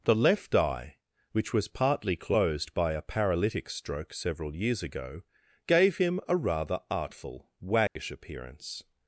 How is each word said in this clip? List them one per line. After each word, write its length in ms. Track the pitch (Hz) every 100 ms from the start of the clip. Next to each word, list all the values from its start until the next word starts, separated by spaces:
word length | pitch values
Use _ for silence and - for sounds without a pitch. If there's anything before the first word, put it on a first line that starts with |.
The 120 | -
left 400 | 110 139 208 -
eye, 400 | 101 76 62 65 - _ _ _
which 220 | 110 -
was 140 | 110 -
partly 480 | - 131 143 104
closed 580 | 87 - 110 90 73 -
by 200 | - 82
a 100 | 78
paralytic 680 | - 110 101 87 95 - -
stroke 460 | - - 73 78
several 400 | - 90 78 76
years 260 | 78 113 113
ago, 400 | 76 71 65 78 - _ _ _ -
gave 300 | 170 190 -
him 240 | 175 180 -
a 80 | 180
rather 420 | 110 80 80 90 _
artful, 640 | 95 73 - 71 64 _ _
waggish 520 | 92 110 107 - -
appearance. 720 | 71 - 69 62 69 - - - _